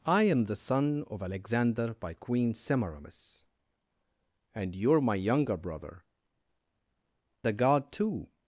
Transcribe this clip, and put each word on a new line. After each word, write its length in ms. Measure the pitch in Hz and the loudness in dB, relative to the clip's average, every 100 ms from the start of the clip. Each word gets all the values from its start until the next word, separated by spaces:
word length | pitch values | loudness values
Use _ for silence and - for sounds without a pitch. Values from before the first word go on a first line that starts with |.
I 180 | - 190 | 2 4
am 220 | 214 139 | 4 4
the 100 | 107 | 2
son 480 | 101 - 131 147 147 - | -2 0 2 2 -2 -4
of 100 | 104 | -8
Alexander 720 | 92 95 95 120 120 113 117 113 | -6 -6 -2 2 2 2 -2 -4
by 140 | 87 | -8
Queen 400 | 82 - 123 120 | -8 -2 0 2
Semiramis, 880 | 113 - 135 95 76 73 - - - _ _ _ _ _ _ _ _ _ _ _ 107 | 0 0 0 0 -6 -14 -14 -14 -14 _ _ _ _ _ _ _ _ _ _ _ -6
and 180 | 95 | -6
you're 280 | 90 113 156 | -2 2 4
my 140 | 127 98 | 4 0
younger 420 | 98 135 143 90 | 2 0 0 -4
brother 480 | 87 78 76 87 _ _ _ _ _ _ _ _ _ _ _ _ _ _ 117 | -6 -8 -12 -16 _ _ _ _ _ _ _ _ _ _ _ _ _ _ -2
a 60 | |
god 380 | 104 127 143 139 | 2 4 4 0
too! 380 | - 214 135 - _ | -4 -2 -2 -8 _